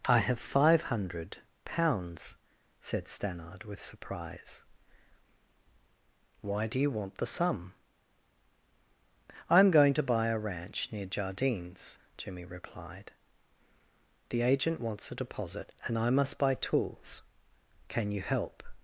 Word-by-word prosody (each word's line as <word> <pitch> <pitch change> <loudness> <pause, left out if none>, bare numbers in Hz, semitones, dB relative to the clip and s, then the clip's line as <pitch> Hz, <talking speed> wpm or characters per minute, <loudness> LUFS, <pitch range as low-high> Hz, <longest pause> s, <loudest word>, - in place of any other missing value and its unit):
"I 125 - +7
have 115 +2 +2
five 155 +6 +5
hundred 95 - -4 0.3
pounds," 95 - -1 0.4
said - - -3
Stannard 90 +1 -3
with 100 -1 -9
surprise. - - -9 1.8
"Why 105 +1 -1
do 125 +4 -2
you 145 +1 +4
want 105 -7 -5
the - - -2
sum?" 115 - 0 1.7
"I'm 190 +3 +9
going 145 -5 +8
to - - +1
buy 115 -3 +2
a 115 -1 +1
ranch 100 -2 -4
near 105 -3 -5
Jardine's," 95 -1 -2 0.2
Jimmy 90 -2 -8
replied. 90 +1 -12 1.2
"The 120 0 +1
agent 135 +6 +3
wants 110 -3 -4
a - - -6
deposit - - -6
and 115 -1 0
I 115 +2 +2
must 140 +2 +2
buy 135 -1 +4
tools. - - 0 0.6
Can 105 -3 -1
you 100 -2 -2
help?" - - -2
110 Hz, 120 wpm, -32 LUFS, 95-135 Hz, 1.8 s, I'm